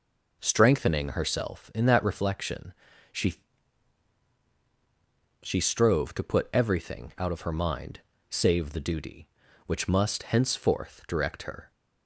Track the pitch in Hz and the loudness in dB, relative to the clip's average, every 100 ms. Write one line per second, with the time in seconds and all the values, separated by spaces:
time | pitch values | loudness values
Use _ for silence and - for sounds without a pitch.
0 | _ _ _ _ - - 113 139 95 76 | _ _ _ _ -4 6 6 6 2 0
1 | 71 82 87 - - - - 113 123 120 | -2 -4 -4 -4 -6 -10 -10 0 4 4
2 | 104 - 98 95 - - 92 - _ - | 2 -2 -4 -2 -8 -8 -12 -20 _ -20
3 | _ - 95 - _ _ _ _ _ _ | _ -2 -2 -2 _ _ _ _ _ _
4 | _ _ _ _ _ _ _ _ _ _ | _ _ _ _ _ _ _ _ _ _
5 | _ _ _ _ - 95 - - 117 85 | _ _ _ _ -4 -2 -2 2 4 4
6 | 71 - - 98 - 123 110 90 - - | 0 -6 0 -2 2 0 2 -2 -4 -12
7 | 64 - 90 82 87 80 85 65 69 - | -12 -6 -6 -4 -4 -2 -2 -2 -8 -16
8 | _ _ _ - 95 87 76 - 73 80 | _ _ _ 0 2 2 0 -4 -4 -4
9 | - 78 - _ _ _ - 82 - 95 | -6 -16 -20 _ _ _ -6 -4 2 2
10 | 104 - - 113 127 - - - - - | 2 -2 0 0 2 0 0 0 -4 -16
11 | - 80 71 - - - - _ _ _ | -6 -2 -2 -4 -12 -12 -18 _ _ _